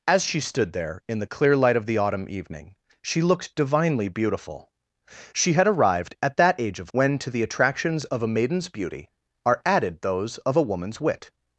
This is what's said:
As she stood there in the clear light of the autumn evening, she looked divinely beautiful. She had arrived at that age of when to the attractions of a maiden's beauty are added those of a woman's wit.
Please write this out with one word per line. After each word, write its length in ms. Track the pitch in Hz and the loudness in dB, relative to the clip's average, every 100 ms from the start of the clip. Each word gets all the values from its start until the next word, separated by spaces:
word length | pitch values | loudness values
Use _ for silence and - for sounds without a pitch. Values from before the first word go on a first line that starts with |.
| - | 2
As 160 | 185 | 0
she 160 | - 156 | 0 -4
stood 340 | - - 98 | -4 -2 -2
there 300 | 90 80 85 - | -2 -6 -8 -8
in 120 | 110 | -6
the 80 | 104 | -6
clear 280 | - 143 | 0 2
light 200 | 139 127 | 6 4
of 100 | 120 | 4
the 140 | 107 110 | 0 0
autumn 280 | 101 98 95 | 0 -2 -6
evening, 480 | 98 85 76 90 _ _ _ | -8 -10 -14 -16 _ _ _
she 180 | - 165 | -6 -2
looked 320 | 170 175 - | 2 0 0
divinely 540 | - 139 151 165 131 98 | -2 0 2 2 0 -2
beautiful. 640 | 87 110 95 - 71 - _ _ _ _ - - | 0 -2 -2 -6 -14 -16 _ _ _ _ -20 -12
She 220 | - 180 | -2 2
had 140 | 160 196 | 4 4
arrived 480 | 185 104 90 87 - | 4 4 2 -4 -4
at 140 | 135 - | -2 4
that 220 | 175 180 | 4 4
age 200 | 110 92 | -4 -6
of 120 | 87 | -4
when 260 | 123 135 143 | 0 2 0
to 100 | - | -4
the 140 | 120 | -4
attractions 640 | 110 - 131 135 170 160 | -4 0 0 0 -4 -4
of 180 | - 123 | -4 -4
a 40 | 113 | -2
maiden's 420 | 110 123 180 175 | 0 0 -2 -6
beauty 400 | - 85 71 - _ _ _ | -8 -8 -8 -16 _ _ _
are 160 | 120 120 | 0 0
added 380 | 175 190 104 82 | 2 0 0 -4
those 380 | 98 92 110 - | -4 -2 -4 -4
of 180 | 131 143 | 0 2
a 60 | |
woman's 360 | 131 92 92 113 | 2 -4 -6 -4
wit. 300 | 151 - - _ _ | -4 -4 -12 _ _